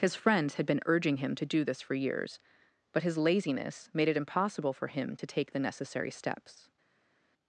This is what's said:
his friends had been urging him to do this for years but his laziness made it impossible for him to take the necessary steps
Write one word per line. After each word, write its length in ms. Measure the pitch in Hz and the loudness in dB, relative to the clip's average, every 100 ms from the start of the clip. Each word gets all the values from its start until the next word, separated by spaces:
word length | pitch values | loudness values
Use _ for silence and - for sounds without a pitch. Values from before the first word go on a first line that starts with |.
his 140 | 190 | 0
friends 400 | - 226 208 147 | 2 4 4 2
had 100 | - | 0
been 140 | 147 147 - | 0 2 4
urging 300 | 165 170 139 | 2 2 0
him 180 | 135 | -2
to 100 | 135 | -2
do 180 | 147 160 | 0 0
this 160 | 139 127 | 0 -4
for 140 | - | -4
years 460 | 135 135 - - - _ _ _ _ _ | -2 -2 -2 -6 -10 _ _ _ _ _
but 120 | 156 | 0
his 160 | 170 160 | 0 2
laziness 680 | 156 196 185 131 - - - | 4 4 2 -2 -4 -10 -6
made 140 | 156 156 | 0 2
it 100 | 147 | 2
impossible 560 | 147 180 202 - 151 | 0 0 0 0 -2
for 140 | 131 127 | -2 -4
him 280 | 135 127 | -4 -4
to 120 | 127 139 | -6 -4
take 240 | - 143 | -2 -2
the 80 | 139 | -2
necessary 500 | 123 - 139 - - | -2 -4 -8 -4 -6
steps 600 | - - - - - - _ _ _ _ _ _ _ | -6 -6 -6 -10 -20 -20 _ _ _ _ _ _ _